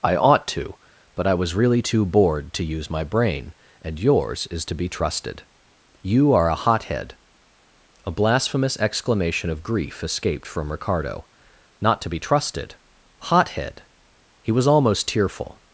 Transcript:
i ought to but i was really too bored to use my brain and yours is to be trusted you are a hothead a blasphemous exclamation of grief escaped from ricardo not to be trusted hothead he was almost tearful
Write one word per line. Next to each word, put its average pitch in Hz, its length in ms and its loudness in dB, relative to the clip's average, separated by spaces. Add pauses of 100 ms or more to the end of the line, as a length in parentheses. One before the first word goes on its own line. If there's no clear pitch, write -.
i 87 120 2
ought 123 340 4
to - 260 -6 (400)
but 92 120 -2
i 95 60 4
was 87 220 -2
really 120 260 2
too 110 240 2
bored 82 480 2
to 95 100 -4
use 78 260 -6
my 80 140 -4
brain 80 500 -2 (280)
and 80 180 -8
yours 90 500 0
is 85 160 -6
to 85 100 -6
be 87 140 -4
trusted - 540 -6 (580)
you 127 320 4
are 82 160 4
a 80 60 0
hothead 104 600 -2 (920)
a 95 60 -4
blasphemous 127 680 0
exclamation 98 720 0
of 80 140 -6
grief 92 400 -4
escaped 82 440 -4
from 76 260 -6
ricardo 76 540 -4 (560)
not 107 200 2
to - 80 -8
be 80 100 -4
trusted - 560 -2 (420)
hothead - 640 -2 (600)
he 110 100 -2
was 127 160 2
almost 139 400 4
tearful - 520 -2 (140)